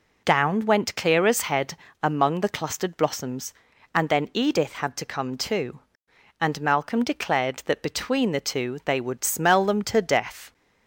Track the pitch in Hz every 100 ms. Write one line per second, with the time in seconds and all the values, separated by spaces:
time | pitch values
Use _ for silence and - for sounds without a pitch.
0 | _ _ - 143 143 202 214 208 - -
1 | 170 165 196 233 - 139 139 - - _
2 | 156 151 139 170 202 - 156 - 185 -
3 | 151 - 131 127 - _ _ _ _ 170
4 | 156 147 147 208 277 233 143 - 143 -
5 | - - 131 131 - 196 123 147 _ _
6 | _ _ _ _ 160 147 147 143 - 233
7 | 240 - - 143 131 131 - - 147 -
8 | - 269 233 143 - 139 123 139 - 135
9 | 123 127 - - 165 185 190 208 202 226
10 | 175 127 - - - _ _ _